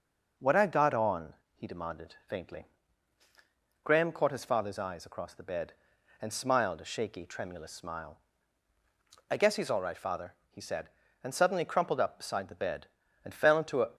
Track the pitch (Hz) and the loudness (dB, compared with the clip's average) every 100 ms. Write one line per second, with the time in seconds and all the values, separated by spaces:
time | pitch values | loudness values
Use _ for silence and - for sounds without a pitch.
0 | _ _ _ _ 127 175 208 147 147 120 | _ _ _ _ 2 4 4 4 4 4
1 | 110 87 78 - _ _ 110 87 82 82 | 2 0 -6 -18 _ _ -10 -6 -8 -8
2 | 82 - _ 101 85 80 - _ _ _ | -14 -18 _ -8 -8 -14 -16 _ _ _
3 | _ _ _ _ _ _ _ _ - 156 | _ _ _ _ _ _ _ _ 4 4
4 | 165 165 143 127 - 117 101 98 95 85 | 4 0 0 0 0 0 0 -6 -6 -8
5 | - - 87 - 90 87 78 _ _ _ | -12 -12 -12 -12 -6 -6 -6 _ _ _
6 | _ _ 110 - 131 131 101 82 85 - | _ _ -8 -6 2 4 4 -2 -8 -6
7 | 107 95 85 - 98 87 78 - 87 82 | -4 -6 -12 -10 -8 -10 -14 -12 -8 -8
8 | 76 - _ _ _ _ _ _ _ _ | -10 -18 _ _ _ _ _ _ _ _
9 | _ - _ 127 208 208 160 110 90 82 | _ -20 _ 4 4 4 0 0 -2 -4
10 | 95 87 90 _ _ - - 85 80 _ | -4 -4 -8 _ _ -18 -6 -6 -6 _
11 | _ _ 135 - 180 190 151 180 175 139 | _ _ -10 2 2 4 0 0 0 0
12 | 104 - - 104 98 104 95 71 - _ | 0 -2 -6 -4 -4 -4 -4 -4 -12 _
13 | _ _ - - 151 156 156 135 110 | _ _ -16 4 6 6 2 0 0